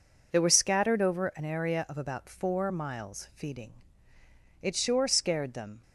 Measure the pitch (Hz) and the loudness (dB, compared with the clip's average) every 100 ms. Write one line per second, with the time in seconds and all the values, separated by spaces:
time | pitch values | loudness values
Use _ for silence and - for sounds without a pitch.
0 | _ - _ 170 170 - - 196 208 226 | _ -20 _ 2 6 6 6 2 4 4
1 | 190 175 185 - 151 160 165 165 - 143 | 2 2 -4 -4 -6 -2 0 -2 -2 -6
2 | 139 131 - - 185 180 196 180 147 120 | -6 -8 -10 -6 -2 0 -2 -2 -4 -6
3 | 101 101 - - 151 127 113 117 - _ | -8 -12 -16 -10 -10 -8 -12 -18 -20 _
4 | - - - - - _ 185 - - 247 | -20 -20 -20 -20 -20 _ -4 -2 2 2
5 | 269 - - 160 139 123 104 110 _ | 4 2 2 0 -2 -6 -12 -14 _